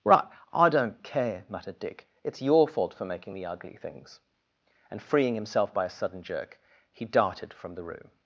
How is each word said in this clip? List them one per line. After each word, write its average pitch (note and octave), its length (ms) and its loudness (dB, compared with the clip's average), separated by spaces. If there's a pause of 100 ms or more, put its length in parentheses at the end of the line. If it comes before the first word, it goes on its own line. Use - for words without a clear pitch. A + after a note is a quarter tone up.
"Right, G#2+ 220 6 (280)
I E3 160 6
don't C3+ 340 0
care," A2+ 460 -4
muttered F#2 300 -10
Dick, - 280 -10 (160)
"it's - 180 -8
your D3 260 6
fault G2 280 -2
for G2+ 120 -8
making F2+ 300 -10
the F#2+ 120 -8
ugly F2+ 300 -12
things." D2 440 -14 (680)
And G#2+ 120 -12
freeing C3 320 2
himself G#2+ 400 -2
by F#2+ 120 0
a F2+ 60 -6
sudden F#2 320 -6
jerk, - 360 -8 (340)
he - 120 -10
darted G#2+ 480 0
from F2+ 220 -14
the F2 80 -12
room. - 280 -12 (140)